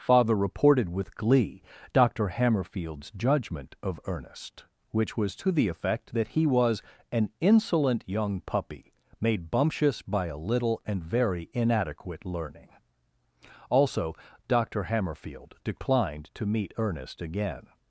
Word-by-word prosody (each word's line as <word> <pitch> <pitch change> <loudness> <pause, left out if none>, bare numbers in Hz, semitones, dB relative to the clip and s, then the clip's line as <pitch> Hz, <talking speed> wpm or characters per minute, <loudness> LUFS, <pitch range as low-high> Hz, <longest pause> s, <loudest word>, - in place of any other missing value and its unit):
Father 125 -2 +6
reported 110 +3 +4
with 95 +2 -5
glee 120 0 +3 0.3
Doctor 120 -5 +4
Hammerfield's 90 -9 -1
judgment 110 - -1
of - - -4
Ernest, - - -9 0.2
which 110 0 -1
was 100 -4 -1
to 190 - 0
the 150 - +3
effect 85 +6 -3
that 110 -1 0
he 160 +5 +2
was 120 -6 +3 0.3
"an 110 -3 +1
insolent 165 - +4
young 100 -1 -2
puppy, - - -5 0.3
made 105 -7 0
bumptious 145 -2 +2
by 95 -2 -1
a 75 -3 -7
little 115 +4 0
and 100 -5 -3
very 90 -2 -1
inadequate 95 -8 -1
learning." 85 -3 -7 1.0
Also, 130 -11 +2 0.3
Doctor 115 -5 +1
Hammerfield 110 -5 -4
declined 85 - -1
to 105 - -5
meet 105 -3 -1
Ernest 90 -13 -4
again. 85 -3 -4
110 Hz, 125 wpm, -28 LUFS, 90-125 Hz, 1.0 s, Father